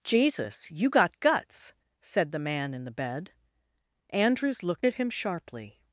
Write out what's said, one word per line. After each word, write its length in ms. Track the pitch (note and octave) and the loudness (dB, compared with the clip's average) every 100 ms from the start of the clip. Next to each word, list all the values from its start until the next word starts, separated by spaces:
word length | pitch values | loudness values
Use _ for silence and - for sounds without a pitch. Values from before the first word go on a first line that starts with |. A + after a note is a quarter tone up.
"Jesus, 640 | - A3+ C#4+ - G#2+ - - | 4 4 4 0 -8 -10 -14
you 180 | D#3 C4 | -2 2
got 300 | C4+ F3 _ | 4 4 _
guts," 540 | D4 D4+ - - - _ _ _ | 2 2 -2 -18 -18 _ _ _
said 300 | - G#3 D3+ | -4 0 0
the 80 | D3+ | -2
man 340 | D3 D3 C#3 | -4 -4 -4
in 100 | C3 | -6
the 80 | B2 | -8
bed. 400 | A#2 C3 C3 F#3+ _ _ _ _ _ _ _ _ | -6 -4 -6 -10 _ _ _ _ _ _ _ _
Andrews 520 | G3+ A3 B3+ C#4 B3+ | 2 2 2 0 -2
looked 220 | F3 E3+ | -2 2
at 100 | B3+ | 0
him 140 | A#3+ B3 | 0 -4
sharply. 720 | - G#3 E3+ - A#2 G#2 _ _ | -2 -4 -4 -8 -14 -14 _ _